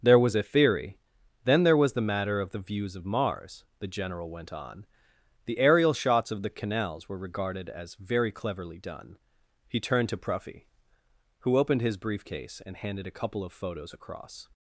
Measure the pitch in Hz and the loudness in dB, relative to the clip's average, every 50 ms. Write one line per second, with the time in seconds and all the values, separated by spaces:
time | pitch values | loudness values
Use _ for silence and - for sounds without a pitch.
0 | - 120 123 123 120 120 110 107 101 - - 143 147 123 98 73 71 - - _ | 10 10 8 10 8 6 2 0 -2 2 4 6 6 6 4 0 -4 -10 -14 _
1 | _ _ _ _ _ _ _ _ _ - 139 165 180 165 160 147 147 135 - 123 | _ _ _ _ _ _ _ _ _ 4 4 6 8 6 6 6 6 4 2 0
2 | 110 104 101 101 101 104 104 101 98 92 - 104 95 - 104 101 101 95 87 92 | -2 0 0 0 0 0 0 -2 -2 -4 -6 -10 -8 -6 -4 -4 -4 -6 -8 -8
3 | 85 95 104 123 139 110 71 - - - - - _ _ _ _ - 98 - 101 | -6 -2 0 0 0 0 -2 -4 -10 -16 -18 -20 _ _ _ _ -10 -8 -6 -6
4 | 95 92 90 85 85 82 82 85 85 - 87 76 71 60 52 101 113 _ _ _ | -6 -4 -6 -6 -8 -8 -10 -12 -12 -10 -10 -10 -10 -12 -14 -16 -18 _ _ _
5 | _ _ _ _ _ _ _ _ _ - 113 113 131 143 160 170 165 160 143 - | _ _ _ _ _ _ _ _ _ -6 0 4 6 6 6 6 4 2 2 2
6 | - 131 120 117 110 - 110 101 98 104 - - - 104 104 113 107 87 78 78 | 2 4 4 4 2 0 -6 -6 -6 -8 -6 -4 -4 -2 0 0 -2 -2 -4 -10
7 | - - 98 92 95 92 87 101 95 95 92 95 90 - - 85 87 82 - - | -10 -10 -10 -8 -8 -8 -4 -4 -4 -4 -4 -6 -10 -10 -10 -10 -12 -12 -14 -18
8 | 98 92 120 120 120 110 - - - 110 95 95 90 85 82 90 - 92 80 58 | -6 0 2 2 2 0 -2 -4 -6 -6 -6 -6 -8 -10 -12 -12 -12 -12 -12 -12
9 | 55 57 - _ _ _ _ _ _ _ _ _ _ _ - 117 - - 127 123 | -14 -18 -20 _ _ _ _ _ _ _ _ _ _ _ -6 -6 -2 0 2 2
10 | 120 107 110 98 - - 92 95 - - - - _ _ _ _ _ _ _ _ | 2 0 -4 -6 -4 -4 -4 -4 -6 -12 -16 -16 _ _ _ _ _ _ _ _
11 | _ _ _ _ _ _ _ _ - 127 123 135 143 143 143 123 117 117 104 95 | _ _ _ _ _ _ _ _ 0 2 4 4 4 2 2 2 2 0 -2 -2
12 | - 110 104 101 - - 92 71 62 - - - - 95 92 - - 104 98 98 | -4 -4 -6 -6 -6 -8 -10 -10 -10 -12 -16 -16 -14 -14 -12 -8 -6 -6 -6 -6
13 | 90 95 _ - - 107 - 107 95 90 - - 101 90 85 78 73 - - - | -8 -10 _ -6 -6 -4 -4 -4 -6 -6 -8 -8 -8 -6 -6 -8 -10 -12 -14 -16
14 | - - - - - - - - - _ _ _ _ | -14 -14 -12 -12 -14 -16 -18 -20 -20 _ _ _ _